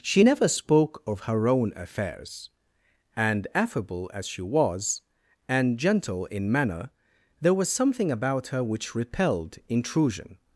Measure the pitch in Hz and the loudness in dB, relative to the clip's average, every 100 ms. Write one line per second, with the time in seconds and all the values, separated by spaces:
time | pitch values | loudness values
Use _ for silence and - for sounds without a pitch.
0 | - 190 233 285 - - - 156 156 - | 2 6 6 6 2 0 4 4 4 -2
1 | - 101 - 110 113 131 110 - 90 - | -8 -6 -2 2 4 4 2 -4 -10 -6
2 | 92 52 - - - _ _ _ _ _ | -6 -6 -14 -16 -18 _ _ _ _ _
3 | _ - 110 107 95 175 226 - 95 90 | _ -2 0 0 -2 -2 -2 -4 -6 -8
4 | 90 101 92 - 92 151 120 90 107 - | -8 -10 -10 -10 -2 2 2 0 -6 -6
5 | _ _ _ _ - 131 127 117 165 214 | _ _ _ _ -2 0 2 2 0 0
6 | - 92 92 101 98 135 127 85 139 _ | -2 -6 -6 -4 0 0 0 -4 -10 _
7 | _ _ _ _ 165 190 185 - 262 254 | _ _ _ _ 2 2 0 2 0 2
8 | 196 110 131 135 - 131 120 110 - 117 | -2 0 -2 -2 -4 -4 -2 -4 -4 -6
9 | 117 - 185 92 80 - _ 120 120 160 | -4 0 0 0 -4 -14 _ -2 0 0
10 | 147 90 - 98 _ | 0 -2 -12 -20 _